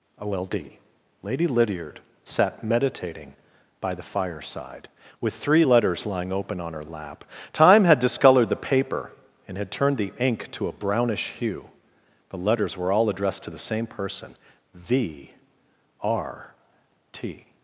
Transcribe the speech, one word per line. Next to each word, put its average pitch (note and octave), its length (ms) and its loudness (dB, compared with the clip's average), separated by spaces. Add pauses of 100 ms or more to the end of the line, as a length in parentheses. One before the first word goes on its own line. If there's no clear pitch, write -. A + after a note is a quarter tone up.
(180)
OLD F#2 520 -4 (520)
Lady C3+ 240 0
Lydiard G#2 520 0 (240)
sat - 400 -2
meditating A2 720 -2 (460)
by F#2 140 -4
the F2 100 -10
fireside, D2 840 -6 (320)
with A#2 140 -2
three D#3+ 320 4
letters A2+ 420 4
lying F#2 260 -4
open G2 280 -4
on E2 140 -6
her D#2 100 -8
lap. D2+ 400 -12 (280)
Time F#3+ 320 8
had D#3+ 160 8
discolored B2 500 6
the G#2 60 2
paper, C3 580 -2 (340)
and F#2+ 100 -8
had G2 140 -6
turned C#3 260 0
the G2+ 220 -2
ink B2 320 -2
to G2 160 -4
a E2+ 40 -4
brownish G#2 680 -2
hue. F#2 300 -6 (600)
The F#2+ 80 -10
letters F#2+ 400 0
were F2+ 140 0
all G#2+ 180 2
addressed F#2+ 340 -4
to - 60 -10
the E2 80 -12
same A2+ 300 -4
person - 480 -10 (380)
"THE F2 580 -2 (720)
R G2 520 -4 (580)
T. - 380 -10 (140)